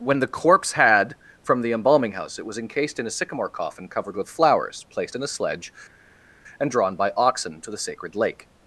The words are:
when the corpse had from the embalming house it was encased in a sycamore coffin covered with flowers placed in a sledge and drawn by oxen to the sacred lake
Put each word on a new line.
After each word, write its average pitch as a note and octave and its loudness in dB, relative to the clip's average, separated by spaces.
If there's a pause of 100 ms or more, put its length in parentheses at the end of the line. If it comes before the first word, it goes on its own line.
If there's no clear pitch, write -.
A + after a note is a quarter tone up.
when C3+ 2
the C3 2
corpse - 2
had A2+ 4 (280)
from B2+ 2
the A#2 0
embalming A#2 4
house E2 -8
it E2+ -10
was G#2 -8
encased C#3 -4
in A#2+ -6
a - -6
sycamore C3 -6
coffin F2 -8
covered - -6
with - -4
flowers C#3 2
placed - -6
in B2 -8
a C#3+ -6
sledge E2 -6 (840)
and C#3+ -2
drawn F#2+ 0
by G2 -2
oxen G#2 0
to G#2+ -14
the G#2 -10
sacred - -10
lake G#2 -2 (160)